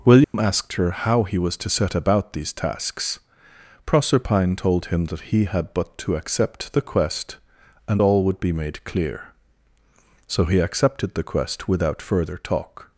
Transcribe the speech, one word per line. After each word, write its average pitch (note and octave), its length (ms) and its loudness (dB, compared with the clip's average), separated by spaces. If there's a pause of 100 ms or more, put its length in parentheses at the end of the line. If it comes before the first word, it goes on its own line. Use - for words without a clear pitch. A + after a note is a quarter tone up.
William B2 360 8
asked G#2+ 340 -2
her F2+ 160 2
how A2+ 340 0
he F#2+ 140 -4
was F2 200 -2
to - 120 -8
set - 240 -2
about G2 400 0
these D2+ 200 -8
tasks. - 680 -8 (680)
Proserpine G#2+ 680 2
told F2+ 320 0
him E2+ 180 0
that - 160 -8
he G#2+ 240 0
had F2+ 300 -4
but F2 240 -2
to - 160 -2
accept - 580 -4
the - 80 2
quest - 560 -4 (500)
and G#2+ 140 2
all G2+ 240 4
would F#2+ 160 0
be F2+ 140 0
made D#2 320 -6
clear. D#2 480 -6 (920)
So - 180 0
he F2+ 160 2
accepted - 540 -2
the E2 80 -4
quest - 440 -4
without E2+ 340 0
further E2+ 360 -2
talk. - 480 -6 (120)